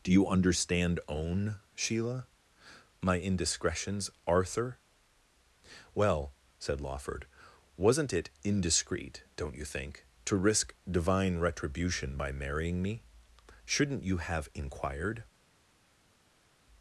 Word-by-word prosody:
'Do - - 0
you 95 +1 +8
understand 90 -2 +4
own, 90 +7 -2 0.2
Sheila?' 120 +3 -1 0.7
'My 90 -1 +3
indiscretions, 95 +1 0 0.2
Arthur?' 95 +8 +2 1.1
'Well,' 80 -10 +2 0.3
said 70 - -3
Lawford, 70 0 -7 0.5
'wasn't - - +4
it - - 0
indiscreet, 95 -6 +2
don't - - -6
you - - -9
think, - - -8 0.2
to - - +3
risk 105 +2 +4
divine 95 +1 +3
retribution 85 -4 -1
by 70 0 -3
marrying 75 +6 -3
me? 105 +4 -4 0.6
Shouldn't 140 -3 +2
you 95 -1 0
have 80 -2 -3
inquired? 80 - -5
90 Hz, 100 wpm, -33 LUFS, 80-100 Hz, 1.1 s, you